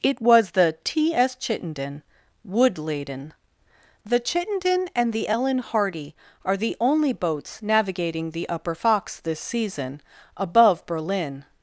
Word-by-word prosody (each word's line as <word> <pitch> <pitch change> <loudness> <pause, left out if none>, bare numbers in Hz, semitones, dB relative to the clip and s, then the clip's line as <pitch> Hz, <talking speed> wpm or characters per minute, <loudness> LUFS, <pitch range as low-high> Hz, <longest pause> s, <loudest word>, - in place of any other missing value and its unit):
It 275 -1 +2
was 230 -4 +6
the 170 -4 +4
"T. 315 +1 +1
S. 255 -1 +2
Chittenden," 150 - -5 0.4
wood 220 -1 +2
laden. 145 -1 -6 0.7
The 240 +3 +2
"Chittenden" 365 - 0
and 240 -1 +1
the 220 - -2
"Ellen 255 +4 +1
Hardy" 190 -11 -2 0.3
are 190 +1 +2
the 225 +3 -2
only 285 +3 +3
boats 160 -7 -4
navigating 180 -7 0
the 165 +1 -6
upper 170 0 -4
Fox 215 0 +1
this 160 -1 -5
season, 150 - -4 0.4
above 195 0 +5
Berlin. 160 -4 -3
200 Hz, 135 wpm, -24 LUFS, 160-240 Hz, 0.7 s, was